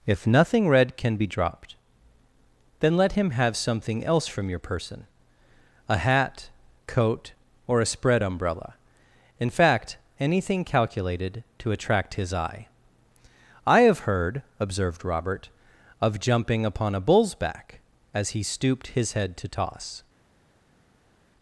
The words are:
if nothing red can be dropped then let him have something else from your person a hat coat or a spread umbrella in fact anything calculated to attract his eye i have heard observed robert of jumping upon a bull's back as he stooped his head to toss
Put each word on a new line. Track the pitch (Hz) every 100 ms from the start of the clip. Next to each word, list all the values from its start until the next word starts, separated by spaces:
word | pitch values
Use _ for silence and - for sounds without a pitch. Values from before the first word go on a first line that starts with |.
| -
if | 98
nothing | 113 127 170 233 196
red | 131 127 -
can | 120
be | 107 104
dropped | - 85 - - - _ _ _ _ _ _ _ _ _ _
then | 156 170
let | 190
him | 202 190
have | 123 120 107
something | - 110 - 110 -
else | 165 -
from | - 98
your | 87
person | - 90 - - 110 _ _ _ _ _ _ _ -
a | 104
hat | 131 131 131 - - - - _ -
coat | - 113 120 - - _ _ -
or | 120
a | 113
spread | - 135 120
umbrella | 101 90 87 82 - - _ _ _ _ _ _
in | 120
fact | - 165 117 - - _ _
anything | 139 185 180 190
calculated | 170 135 113 - 90 87 92 110 - _
to | 117
attract | 104 - 104 - -
his | 90
eye | 90 80 - 107 _ _ _ _ _ - _ - - -
i | 185
have | 240 180
heard | - 95 87 135 - _
observed | 101 95 92 82 92
robert | 82 90 95 - _ _ _ - _
of | 110 107
jumping | - 120 113 113 110
upon | - 107
a | 98
bull's | 95 196 220
back | - 82 - - - _ _ _
as | 104 101
he | 110
stooped | 101 - 135 131 -
his | - 113
head | 110 98 90
to | 101
toss | - 90 - - - _ _ _ _ _ _ _ _ _ _ _ _ _ _